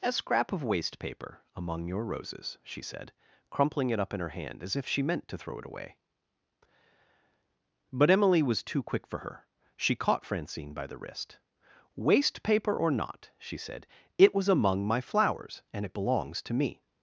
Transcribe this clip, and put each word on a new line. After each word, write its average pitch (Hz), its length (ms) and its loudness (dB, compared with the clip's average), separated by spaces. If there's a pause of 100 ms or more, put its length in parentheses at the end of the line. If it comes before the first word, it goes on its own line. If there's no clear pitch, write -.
"A 254 80 0
scrap - 400 0
of 165 120 -2
waste 101 340 0
paper - 440 -8 (140)
among 85 320 -4
your 95 160 -2
roses," 71 600 -8
she - 180 -12
said, - 320 -12 (380)
crumpling 139 400 0
it 107 80 0
up 101 160 -2
in 95 40 -4
her 87 100 -2
hand 78 340 -8
as 95 120 -6
if 139 120 -4
she - 160 -2
meant 170 240 -4
to - 100 -8
throw - 220 -8
it - 60 -14
away. 50 320 -10 (2000)
But 139 160 6
Emily 190 320 6
was 123 220 0
too - 180 -4
quick - 240 -4
for - 140 -6
her. - 260 -12 (320)
She - 180 0
caught - 300 0
Francine 76 500 -6
by 71 140 -8
the 69 100 -10
wrist. - 420 -12 (580)
"Waste 175 460 2
paper 214 340 2
or 160 160 2
not," - 460 -4
she - 180 -10
said; - 300 -12 (300)
"it 196 160 10
was 196 140 0
among 104 400 4
my 117 140 2
flowers - 600 -2 (100)
and 104 120 -4
it 92 100 -10
belongs 101 480 -2
to - 100 -6
me." 131 280 0 (220)